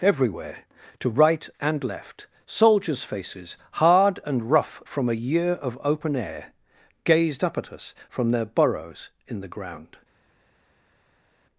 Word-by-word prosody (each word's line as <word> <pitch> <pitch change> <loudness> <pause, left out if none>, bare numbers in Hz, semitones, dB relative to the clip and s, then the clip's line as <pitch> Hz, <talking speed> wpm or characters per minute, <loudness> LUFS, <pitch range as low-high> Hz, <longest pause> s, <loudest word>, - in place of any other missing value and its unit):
Everywhere, 135 - 0 0.3
to 125 - -1
right 155 +6 +4
and 150 -1 -1
left, 105 -7 -8 0.2
soldiers' 205 - +3
faces, 95 -3 -9 0.2
hard 185 +4 +5
and 125 -4 -3
rough 155 -1 +2
from 135 -4 -2
a - - +1
year 160 +10 0
of 130 -8 -6
open 150 0 -1
air, 125 -6 -7 0.5
gazed 160 -4 +3
up - - -1
at - - -5
us - - -13 0.2
from 120 -2 -1
their 120 -1 0
burrows 110 - -1 0.2
in 100 - -7
the 95 - -11
ground. 85 -5 -12
140 Hz, 135 wpm, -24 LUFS, 115-160 Hz, 0.5 s, hard